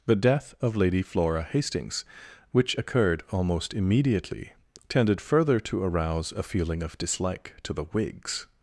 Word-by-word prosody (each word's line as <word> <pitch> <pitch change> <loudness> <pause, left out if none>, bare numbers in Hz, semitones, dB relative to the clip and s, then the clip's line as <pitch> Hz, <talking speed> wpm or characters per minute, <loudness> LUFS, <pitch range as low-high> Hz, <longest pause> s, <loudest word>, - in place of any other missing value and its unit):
The 115 - +5
death 130 +7 +2
of 120 -4 0
Lady 95 -2 +3
Flora 80 -4 0
Hastings, 140 +10 -2 0.5
which 125 0 +3
occurred 110 - +1
almost 90 -3 -1
immediately, 105 - +1 0.3
tended 105 -7 +3
further 150 -5 +4
to 105 -3 -3
arouse 80 -3 -1
a - - -5
feeling 85 -1 -2
of 80 - -9
dislike 90 +2 -3
to - - -5
the - - -5
Whigs. - - -4
95 Hz, 145 wpm, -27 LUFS, 85-120 Hz, 0.5 s, The